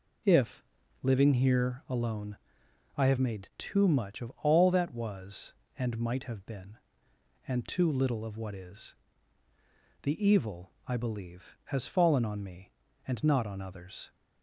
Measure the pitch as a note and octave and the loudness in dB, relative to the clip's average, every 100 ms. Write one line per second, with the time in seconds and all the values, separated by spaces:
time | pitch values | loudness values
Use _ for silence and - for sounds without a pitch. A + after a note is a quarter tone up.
0 | _ _ - E3 A#2 - _ _ _ _ | _ _ 4 6 4 -8 _ _ _ _
1 | C3 C3 C#3+ B2+ C3 B2+ B2 B2+ - B2 | 0 4 4 4 4 2 0 -4 -4 -2
2 | A#2 G#2+ G#2 G2+ _ _ _ _ _ - | -2 -4 -8 -10 _ _ _ _ _ 0
3 | C3+ B2+ B2+ G#2+ G2 - - G3 G3+ C#3 | 2 4 0 -2 -10 -12 -2 2 4 4
4 | G2+ - A#2+ - D3 D#3+ F#3 F3+ F3 A#2 | 0 -8 -12 -4 2 4 6 4 -2 -4
5 | A2+ G2 F#2+ G2 - _ _ - B2 A2+ | -6 -6 -12 -12 -14 _ _ -4 -4 -2
6 | A#2 B2+ - G#2+ - G#2 F#2+ A2 _ _ | -2 -4 -6 -10 -10 -12 -12 -18 _ _
7 | _ _ _ _ - B2 - - E3+ C3+ | _ _ _ _ -4 -4 -2 0 2 2
8 | C3 A2+ A2 G#2+ A2 G2 F2+ F2+ - _ | 0 0 -6 -6 -8 -8 -12 -14 -16 _
9 | _ _ _ _ _ _ _ _ _ _ | _ _ _ _ _ _ _ _ _ _
10 | C3+ - G3+ G#3 A2+ F2 F#2 _ - B2 | -4 0 4 4 2 -10 -14 _ -6 -4
11 | A#2 G#2 F2+ F2+ - - - C#3 - - | -2 -4 -8 -14 -20 -20 -6 -4 -2 2
12 | E3+ C#3 A2 G#2 G2 F2+ F#2+ _ _ _ | 4 4 0 -4 -8 -12 -18 _ _ _
13 | - A#2+ D3+ C#3 G#2+ G2 F#2+ F2+ F2+ - | -6 0 2 2 0 -6 -8 -10 -14 -14
14 | - _ _ _ | -16 _ _ _